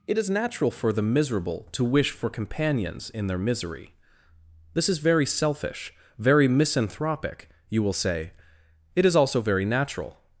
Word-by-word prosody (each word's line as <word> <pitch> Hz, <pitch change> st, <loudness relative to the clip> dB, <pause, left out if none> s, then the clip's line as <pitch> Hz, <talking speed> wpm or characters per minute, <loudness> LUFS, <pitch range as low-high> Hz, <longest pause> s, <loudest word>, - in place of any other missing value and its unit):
'It 210 Hz, -, -1 dB
is 220 Hz, -3 st, 0 dB
natural 220 Hz, +5 st, 0 dB
for 115 Hz, -, -1 dB
the 110 Hz, -, -2 dB
miserable 105 Hz, -, -1 dB
to 125 Hz, -, -1 dB
wish 135 Hz, +3 st, +3 dB
for 115 Hz, -, -5 dB
companions 115 Hz, -, -3 dB
in 105 Hz, -4 st, -5 dB
their 90 Hz, -1 st, -2 dB
misery. 95 Hz, -4 st, -4 dB, 0.8 s
This 165 Hz, -, +2 dB
is 190 Hz, -, +2 dB
very 160 Hz, -1 st, +4 dB
selfish, 150 Hz, +2 st, -2 dB, 0.2 s
very 135 Hz, +5 st, +6 dB
misanthropic, 150 Hz, -, 0 dB, 0.2 s
you 110 Hz, 0 st, +1 dB
will 100 Hz, -1 st, 0 dB
say, 85 Hz, -2 st, -2 dB, 0.6 s
it 180 Hz, -, +4 dB
is 180 Hz, -2 st, +5 dB
also 135 Hz, -5 st, +4 dB
very 100 Hz, -3 st, +1 dB
natural. 130 Hz, +6 st, -3 dB
125 Hz, 155 wpm, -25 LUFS, 105-150 Hz, 0.8 s, very